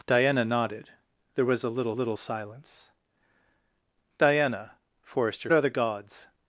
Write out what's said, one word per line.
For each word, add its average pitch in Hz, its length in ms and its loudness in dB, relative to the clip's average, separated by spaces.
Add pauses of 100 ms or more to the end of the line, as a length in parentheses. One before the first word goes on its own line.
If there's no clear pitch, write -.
Diana 131 380 4
nodded. 113 440 -2 (460)
There 131 100 2
was 123 180 0
a 123 60 -2
little 113 260 -4
little 113 260 -2
silence. 110 760 -10 (1300)
"Diana," 143 540 2 (300)
Forrester - 500 -2
are 156 100 6
the 139 80 0
Gods?" 110 580 -4 (200)